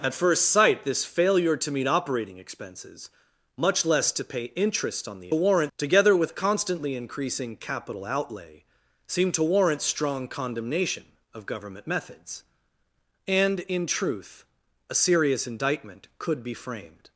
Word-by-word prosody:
At 130 -1 -1
first 170 -1 +4
sight 215 +2 +6
this 135 -2 0
failure 175 -2 +3
to 150 - -2
meet 135 -1 -1
operating 130 - -1
expenses, 95 - -14 0.4
much - - +2
less - - +3
to - - -3
pay 120 - -7
interest 205 - -1
on 100 -2 -11
the 90 -1 -17
warrant, 170 -3 +3
together 195 +7 +6
with 165 -3 0
constantly 180 -8 -1
increasing 125 -1 -6
capital - - -8
outlay, 75 0 -7 0.4
seemed 180 0 0
to 160 - +3
warrant 170 -3 +3
strong 140 -4 -1
condemnation 130 +7 -3 0.3
of 110 -3 -14
government 100 -1 -9
methods. - - -7 0.8
And, 195 0 +2
in 180 -1 -3
truth, - - -3 0.4
a - - -8
serious 155 -8 +3
indictment 115 -5 -4
could 155 -8 -3
be 120 0 -7
framed. 100 -11 -12
145 Hz, 140 wpm, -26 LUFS, 120-180 Hz, 0.8 s, sight